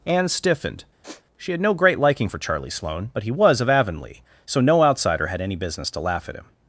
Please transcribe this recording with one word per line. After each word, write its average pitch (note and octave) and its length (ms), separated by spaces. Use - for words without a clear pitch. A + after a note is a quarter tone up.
Anne F3+ 220
stiffened. - 560
She - 140
had E3+ 80
no G#3 120
great F#3 260
liking C#3 300
for E2 120
Charlie D2 320
Sloane; E2+ 420
but G#2+ 100
he G#2+ 80
was D3+ 300
of A#2+ 80
Avonlea, F#2 520
so - 140
no D#3 240
outsider C3 440
had F#2 140
any F#2+ 140
business E2 360
to D2+ 100
laugh E2+ 280
at - 60
him. - 120